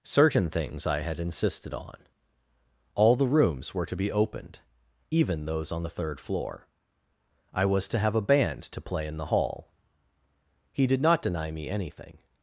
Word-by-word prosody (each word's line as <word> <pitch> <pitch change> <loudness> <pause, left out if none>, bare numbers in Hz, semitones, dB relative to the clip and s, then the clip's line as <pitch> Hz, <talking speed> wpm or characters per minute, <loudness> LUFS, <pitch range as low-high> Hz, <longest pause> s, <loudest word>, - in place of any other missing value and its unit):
Certain 140 - +5
things 80 -3 -4
I 75 - 0
had 80 +1 -5
insisted 85 -1 -1
on. - - -11 0.9
All 110 +4 +7
the 135 +1 +2
rooms 105 - +2
were - - -2
to - - -6
be 100 +1 -1
opened, 105 0 -2 0.5
even 95 - +1
those 80 0 -3
on 85 0 -3
the 85 - -4
third 80 -4 -5
floor; - - -5 0.9
I 95 - +2
was 95 -1 +2
to 115 - 0
have 110 +1 +1
a 110 - +3
band 140 +5 +3
to - - -8
play 75 - -4
in 75 0 -7
the 80 -1 -6
hall. - - -1 1.0
He 135 -1 +2
did 130 0 +2
not 165 +1 +5
deny 80 -3 -3
me 80 -1 -7
anything. 95 -6 -7
95 Hz, 175 wpm, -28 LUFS, 80-120 Hz, 1.0 s, All